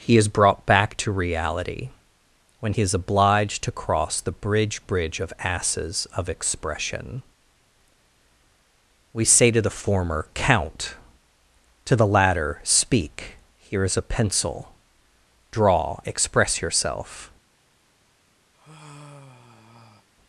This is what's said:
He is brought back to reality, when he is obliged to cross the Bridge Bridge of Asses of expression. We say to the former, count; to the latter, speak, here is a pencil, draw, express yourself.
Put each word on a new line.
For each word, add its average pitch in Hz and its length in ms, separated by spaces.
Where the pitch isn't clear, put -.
He 120 140
is 107 100
brought 101 380
back 101 320
to - 140
reality, 87 800
when 107 140
he 101 100
is 92 120
obliged 101 720
to - 60
cross - 500
the 95 100
Bridge 107 560
Bridge 85 320
of 95 220
Asses - 720
of 85 140
expression. - 920
We 113 100
say 120 260
to 113 100
the 101 100
former, 87 640
count; - 600
to 131 120
the 110 80
latter, 92 580
speak, - 760
here 95 280
is 92 100
a 92 60
pencil, - 720
draw, 92 540
express - 580
yourself. - 680